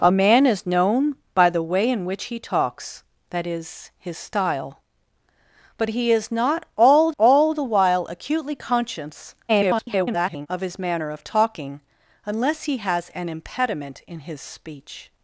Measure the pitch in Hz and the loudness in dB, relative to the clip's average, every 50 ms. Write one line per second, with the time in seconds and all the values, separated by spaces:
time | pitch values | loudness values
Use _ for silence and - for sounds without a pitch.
0 | - 180 190 190 190 202 226 254 277 240 214 185 - 180 175 175 180 196 220 262 | 4 4 4 4 4 4 6 6 4 4 2 0 -2 0 2 2 2 2 2 2
1 | 285 302 277 _ _ _ _ 185 180 175 170 170 165 160 180 190 214 247 254 214 | 0 0 -2 _ _ _ _ 4 4 4 4 0 -2 0 0 0 2 0 0 -2
2 | 180 180 190 240 - - 240 226 - - 196 165 139 123 - - - - - - | -2 -4 -6 -6 -8 -10 -10 -10 -8 -2 0 0 0 -2 -4 -10 -16 -16 -18 -18
3 | _ _ _ _ _ _ - 175 170 175 170 165 160 - - - - - _ _ | _ _ _ _ _ _ -8 -6 -4 -4 -6 -6 -8 -12 -16 -18 -20 -20 _ _
4 | _ - - - - - - 208 190 180 151 135 151 139 139 _ _ _ _ _ | _ -10 -10 -10 -14 -4 -2 -2 0 0 -2 -2 -4 -8 -12 _ _ _ _ _
5 | _ _ _ _ _ _ _ _ _ _ _ _ _ _ _ - 226 214 214 247 | _ _ _ _ _ _ _ _ _ _ _ _ _ _ _ -4 -4 -2 -2 -2
6 | 240 233 226 220 208 - 233 226 233 269 320 320 - _ _ - 226 262 285 302 | 2 2 2 2 0 -4 -4 -2 0 0 -2 -2 -6 _ _ 6 6 8 8 6
7 | 320 320 302 - 214 240 269 285 311 311 311 302 285 240 220 196 190 180 180 185 | 6 4 2 4 6 6 6 6 4 4 2 -2 -2 0 2 4 4 4 2 2
8 | - - 180 _ - - 302 320 262 277 294 _ - - 247 240 233 - - 170 | -2 -4 -10 _ -4 -4 -4 -2 -2 -6 -8 _ -4 -2 0 0 0 -4 -8 -10
9 | 147 151 - - - - - _ _ - 220 202 202 190 233 220 - 233 208 190 | -10 -10 -12 -16 -20 -20 -20 _ _ 0 2 2 4 2 0 0 -2 -2 -2 -2
10 | 180 - 214 170 170 190 - 143 147 - 185 175 190 180 175 - 185 180 170 165 | 0 0 0 -2 -2 -2 -4 -8 -6 -6 -6 -6 -4 -6 -6 -6 -4 -4 -2 -2
11 | 160 151 151 151 _ - - 214 220 226 - - 143 139 139 147 _ _ _ _ | -4 -6 -8 -10 _ -2 2 2 2 2 -2 -10 -10 -10 -12 -14 _ _ _ _
12 | _ _ _ _ _ 208 208 220 240 285 320 - - 302 277 233 202 196 175 175 | _ _ _ _ _ -6 -4 -2 0 -2 -2 -2 -4 -6 -6 -4 -2 -2 -2 -2
13 | - - - 180 175 170 160 160 _ - - - 254 240 196 151 147 139 - - | -4 -6 -10 -8 -6 -6 -8 -8 _ -10 -4 -4 -2 -2 -2 -6 -6 -10 -12 -16
14 | _ - 175 160 139 170 156 139 - - - - _ 165 151 139 _ - - - | _ -14 -14 -12 -10 -12 -12 -12 -12 -16 -18 -16 _ -14 -14 -14 _ -18 -18 -18
15 | - - _ _ | -18 -20 _ _